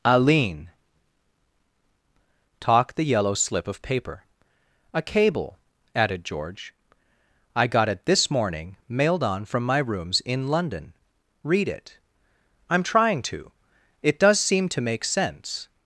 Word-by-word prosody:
Aline 125 - +4 1.9
talk 115 +2 +3
the 160 - -1
yellow 105 -8 +1
slip 100 - 0
of 100 -1 -8
paper. 130 -2 -5 0.7
"A 160 - 0
cable," 210 - 0 0.3
added 95 -6 0
George. 80 +4 -9 0.8
"I - - +4
got 110 -1 +2
it 100 -2 -4
this 185 -1 +4
morning 95 - -3
mailed 150 +9 +1
on 95 +1 -2
from 120 +2 -3
my 130 +2 +1
rooms 100 - 0
in 130 +2 -4
London. 160 +1 -3 0.5
Read 190 +6 +1
it." - - -11 0.7
"I'm 180 - +3
trying 220 - +3
to. - - -8 0.5
It 150 -1 +2
does 205 +1 +7
seem 190 -3 +2
to - - -3
make 115 -2 -3
sense." - - -3
125 Hz, 130 wpm, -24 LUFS, 100-160 Hz, 1.9 s, does